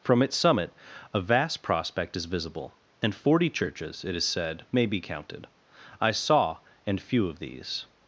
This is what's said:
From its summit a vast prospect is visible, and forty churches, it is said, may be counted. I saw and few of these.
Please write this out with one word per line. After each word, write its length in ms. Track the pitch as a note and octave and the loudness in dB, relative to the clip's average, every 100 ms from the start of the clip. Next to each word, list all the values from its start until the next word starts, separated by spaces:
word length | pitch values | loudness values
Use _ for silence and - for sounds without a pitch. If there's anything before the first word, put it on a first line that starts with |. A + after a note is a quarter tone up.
From 220 | - A#2+ | 4 4
its 120 | C3+ | 4
summit 380 | - F3 A#2+ E2 - - - - | 2 4 4 0 -8 -20 -20 -4
a 80 | G#2+ | -2
vast 400 | F#2 A#2+ D#3+ - | 2 2 2 -4
prospect 560 | - E2 D#2+ - E2+ F2+ | 0 0 0 -4 -4 -6
is 80 | |
visible, 520 | E2 F2 D#2+ D#2+ C2 _ _ _ | -4 -4 -4 -10 -12 _ _ _
and 100 | A2+ | -4
forty 360 | G2 C#3+ E3 E3+ | 0 2 4 2
churches, 540 | - F2+ - - - | 0 -4 -4 -10 -8
it 120 | F2+ | -4
is 100 | E2+ | -2
said, 400 | - F#2 E2 E2 - | -2 -2 -4 -6 -2
may 160 | B2 A#2 | 0 2
be 120 | G2 | -2
counted. 480 | - D2+ D2 - - _ _ - - - | -4 -10 -10 -16 -16 _ _ -20 -20 0
I 100 | A2 | 0
saw 460 | A2 - D3+ F2 E2 _ _ - | 0 2 4 4 -4 _ _ -4
and 120 | F#2+ | -4
few 280 | - B2+ F#2 | 0 0 0
of 140 | D2+ | -4
these. 480 | C2+ B1+ - - - _ | -10 -10 -10 -10 -12 _